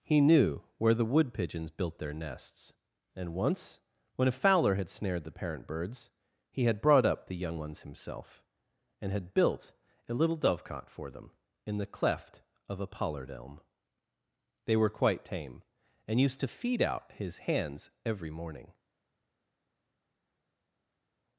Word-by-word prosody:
He 150 Hz, -1 st, +5 dB
knew 140 Hz, -, +6 dB
where 115 Hz, 0 st, +5 dB
the 115 Hz, 0 st, +2 dB
wood 135 Hz, +2 st, +3 dB
pigeons 80 Hz, -4 st, -4 dB
built 85 Hz, 0 st, -4 dB
their 75 Hz, -1 st, -5 dB
nests, 75 Hz, -4 st, -10 dB, 0.4 s
and 90 Hz, -2 st, -6 dB
once 95 Hz, +3 st, -1 dB, 0.4 s
when 130 Hz, -, +3 dB
a -, -, +5 dB
fowler 165 Hz, -, +5 dB
had 95 Hz, -3 st, -3 dB
snared 90 Hz, -5 st, -3 dB
the 80 Hz, -, -11 dB
parent 80 Hz, -8 st, -7 dB
birds, 90 Hz, +11 st, -6 dB, 0.4 s
he 130 Hz, -, 0 dB
had 110 Hz, -3 st, +2 dB
brought 145 Hz, -5 st, +8 dB
up -, -, +1 dB
the 95 Hz, -, -6 dB
young 85 Hz, -2 st, -4 dB
ones 75 Hz, -1 st, -8 dB
himself, 70 Hz, -, -12 dB, 0.6 s
and 100 Hz, -, -4 dB
had 95 Hz, -2 st, -5 dB
built -, -, +2 dB, 0.4 s
a 120 Hz, -, -2 dB
little 165 Hz, +4 st, +3 dB
dovecot 90 Hz, -, -1 dB
for -, -, -10 dB
them -, -, -16 dB, 0.3 s
in 105 Hz, -1 st, -4 dB
the 100 Hz, -1 st, -2 dB
cleft -, -, -2 dB, 0.3 s
of 100 Hz, 0 st, -6 dB
a 100 Hz, -, -3 dB
pollard 75 Hz, -9 st, -5 dB
elm. 70 Hz, +2 st, -13 dB, 1.0 s
They 110 Hz, -, +3 dB
were 110 Hz, -1 st, +5 dB
quite 105 Hz, -, +1 dB
tame, -, -, -8 dB, 0.4 s
and 110 Hz, +3 st, +1 dB
used 135 Hz, 0 st, +3 dB
to 135 Hz, -, +1 dB
feed 245 Hz, -, -2 dB
out -, -, 0 dB
his -, -, -7 dB
hands 70 Hz, -1 st, -2 dB
every 95 Hz, -9 st, -3 dB
morning. 80 Hz, -4 st, -10 dB
100 Hz, 155 wpm, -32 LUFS, 80-120 Hz, 1.0 s, brought